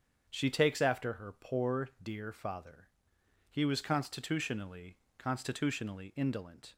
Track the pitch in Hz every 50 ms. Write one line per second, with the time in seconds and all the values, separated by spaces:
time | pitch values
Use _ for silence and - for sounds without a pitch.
0 | _ _ _ _ _ _ - - - 131 - - 151 151 143 - 147 131 123 -
1 | - 120 113 110 107 101 - _ - - 131 127 123 123 127 131 135 131 _ _
2 | 92 113 107 107 107 107 110 - - 104 92 90 80 87 78 73 - _ _ _
3 | _ _ _ _ _ _ _ _ _ _ - 147 151 143 139 131 - - 156 147
4 | 127 - - - - - 160 156 - - 123 104 101 90 90 90 87 92 - _
5 | _ _ _ - - 127 131 123 - - - - 151 143 135 - 113 104 98 95
6 | 95 98 _ 143 139 135 117 107 90 87 82 - - - -